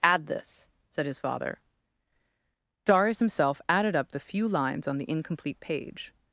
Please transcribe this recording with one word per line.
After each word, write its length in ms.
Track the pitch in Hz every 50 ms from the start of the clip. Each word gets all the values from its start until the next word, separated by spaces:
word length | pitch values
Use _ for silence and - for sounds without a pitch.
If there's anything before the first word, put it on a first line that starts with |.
| -
"Add 240 | 170 180 175 151
this," 420 | 151 - - - - - - - _ _ _ _ _
said 160 | - - 143
his 140 | 143 131 -
father. 400 | - 131 127 123 123 - - _ _ _ _ _ _ _ _ _ _ _ _ _ _ _ _ _ _ _ _ _ _ _ _ _ _
Darius 360 | - 196 185 202 220 226 -
himself 420 | 240 214 - - 147 139 143 - -
added 280 | - 170 190 208 214 170
up 160 | 147 135 _
the 80 | - 143
few 280 | - - - 202 220
lines 400 | 220 190 151 135 131 139 156 143
on 100 | 143 139
the 120 | 139 - -
incomplete 500 | 156 160 156 - 170 - - 147 139 _
page. 540 | - - 160 139 - - - - - - _ _ _ _